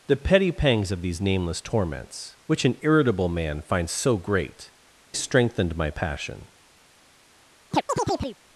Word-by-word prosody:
The 140 - +4
petty 190 +5 +4
pangs 115 - +2
of 95 -3 -4
these 90 -1 -5
nameless 95 -4 -1
torments, - - -5
which 155 -1 +1
an 130 -3 +3
irritable 125 - +4
man 80 -3 -4
finds 85 -1 -2
so 125 -5 +2
great, 95 0 -3 0.4
strengthened 115 -9 +1
my 80 -2 -2
passion. - - -7
100 Hz, 120 wpm, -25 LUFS, 85-135 Hz, 0.4 s, The